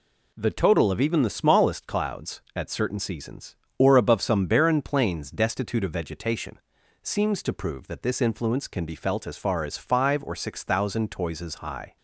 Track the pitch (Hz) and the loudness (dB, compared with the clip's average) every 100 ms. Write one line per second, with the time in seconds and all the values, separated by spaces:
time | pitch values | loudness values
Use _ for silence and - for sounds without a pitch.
0 | _ _ _ - 107 - 185 202 107 92 | _ _ _ -4 -4 2 4 6 4 2
1 | 147 160 113 - 151 190 139 85 - 95 | 2 2 0 2 4 4 4 0 -4 -4
2 | 73 50 80 - _ - 78 - 110 104 | -4 -8 -12 -16 _ -8 -6 -2 -2 -2
3 | - 82 - 53 - _ _ _ 135 131 | -6 -8 -8 -14 -18 _ _ _ 8 8
4 | 107 113 - 104 90 117 165 156 - 143 | 6 2 4 2 4 4 4 2 0 2
5 | 113 82 71 - 113 - 127 117 95 82 | 2 0 -6 -2 -2 0 -2 -2 -2 -4
6 | - - 113 113 - - _ _ _ _ | -6 -6 -4 -4 -8 -14 _ _ _ _
7 | - - 214 208 - - 90 67 - - | -6 0 0 0 -4 -4 -6 -6 -10 -4
8 | 120 127 117 110 113 127 - 98 80 80 | -4 0 0 0 0 0 -2 -6 -4 -4
9 | 95 101 - 76 101 87 76 - - 127 | -4 -4 -6 -4 -2 -2 -4 -8 -2 0
10 | 135 143 - 85 - - - 95 101 113 | 0 -2 -4 -8 -8 -10 -2 0 0 -2
11 | 107 - 85 82 87 - 78 65 50 _ | -4 -4 -4 -4 -8 -8 -10 -10 -12 _